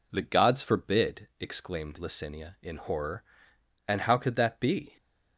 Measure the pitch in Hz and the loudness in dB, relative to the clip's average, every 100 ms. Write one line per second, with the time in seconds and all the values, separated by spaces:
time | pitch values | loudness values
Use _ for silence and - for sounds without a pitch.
0 | _ 95 85 90 110 127 - 107 - 101 | _ -4 2 6 6 4 0 0 2 2
1 | 98 - - _ - - - 85 76 80 | 2 -4 -20 _ -6 -6 -4 -6 -6 -8
2 | 82 - 76 76 80 - - 78 - 80 | -6 -4 -6 -10 -12 -12 -12 -10 -6 -4
3 | 73 98 _ _ _ _ _ _ - 101 | -4 -8 _ _ _ _ _ _ -4 -2
4 | 110 123 131 120 117 - 123 190 147 _ | 2 2 2 0 0 0 -2 -2 -6 _
5 | _ _ _ | _ _ _